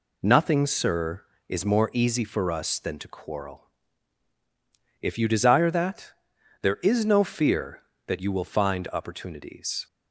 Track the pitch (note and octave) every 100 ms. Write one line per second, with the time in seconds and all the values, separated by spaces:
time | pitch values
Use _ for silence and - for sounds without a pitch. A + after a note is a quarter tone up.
0 | _ _ G2 B2+ - C#3+ C#3+ - A2 E2+
1 | E2 F2+ _ _ _ F2+ F#2+ G#2 A2 A#2+
2 | A#2+ A#2 G#2+ G#2+ F2+ D#2+ D2+ - E2+ D2+
3 | - - - D2+ C#2+ C2 _ _ _ _
4 | _ _ _ _ _ _ _ _ _ _
5 | F2+ A2+ A2+ A2 B2 C3+ E3+ E3+ F3+ -
6 | - _ _ _ _ _ G2 G2+ F#3+ A#3+
7 | G#3+ G3+ G3 - D3+ E2+ C#2 - _ _
8 | - F2+ G2 F#2+ F2+ - G2 F#2 F2+ E2+
9 | - E2 F#2+ D2+ - - - - - _
10 | _